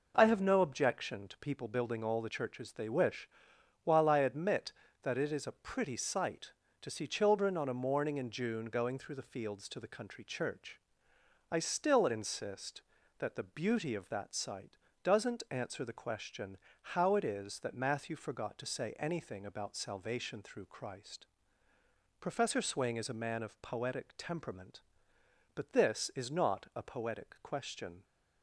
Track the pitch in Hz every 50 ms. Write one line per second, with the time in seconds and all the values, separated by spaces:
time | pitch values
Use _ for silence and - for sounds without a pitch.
0 | _ _ - - 220 220 226 190 190 196 196 190 185 151 131 - 147 123 - -
1 | - - 127 101 101 95 - _ - 147 139 - 127 110 107 127 120 117 117 110
2 | 113 113 113 113 113 110 - - 123 107 - - 120 - - - 110 110 117 139
3 | 139 110 - - - _ _ - - - - _ _ _ _ _ _ 170 160 160
4 | 156 156 151 147 139 123 120 147 170 208 185 - - - _ - - _ _ _
5 | - 143 123 123 143 147 151 139 - 127 - _ - - - 269 226 143 120 -
6 | - - - 196 180 127 - - - - _ _ _ _ _ _ - 135 - -
7 | 156 131 - - 214 208 214 190 202 196 185 170 147 135 123 127 127 131 139 143
8 | 147 151 147 143 127 117 104 - 123 117 113 113 113 113 110 120 120 123 131 135
9 | - - 147 131 127 _ - 127 113 104 104 98 - - - 120 110 - - -
10 | 110 101 - - 107 - - - 170 123 - - - - - _ _ _ _ _
11 | _ _ _ _ _ _ _ _ _ _ 165 165 160 - - - - 311 285 247
12 | 190 131 117 110 104 - - - 110 101 98 - - - _ - _ _ _ _
13 | _ _ _ _ - 113 _ - 107 - _ 151 160 208 240 220 - 147 110 101
14 | 92 - 113 101 - - - - - - 104 95 - - _ _ _ _ _ _
15 | _ 175 196 214 214 247 240 233 - _ - 127 123 - - - 135 135 - -
16 | - 123 113 104 - - - - 107 95 98 - _ - - _ _ - - 180
17 | 175 190 202 208 190 127 101 101 101 98 - - - - - 123 131 135 147 139
18 | - - 160 - - - 127 127 110 101 - - 131 - - - 127 110 110 -
19 | 151 151 175 165 - - 113 98 98 101 - 107 101 101 - - - - 104 95
20 | 92 110 120 123 - - - 107 98 - - 107 95 _ - - 135 107 95 98
21 | - - - - - _ _ _ _ _ _ _ _ _ _ _ _ _ _ _
22 | _ _ _ _ - 180 - - 240 214 - - 165 - - 160 127 120 117 113
23 | 110 - 113 110 113 113 113 113 113 104 - _ - - - 117 120 127 127 135
24 | - _ _ - - - 175 160 - 131 95 92 92 - - - _ _ _ _
25 | _ _ _ _ _ _ _ _ _ _ _ - - _ - 262 190 113 110 -
26 | - - - 139 123 120 147 180 165 113 95 98 - - _ 120 - - - 127
27 | 113 117 110 98 - _ - _ - - - 139 - - - - 113 90 87 90
28 | - _ _ _ _ _ _ _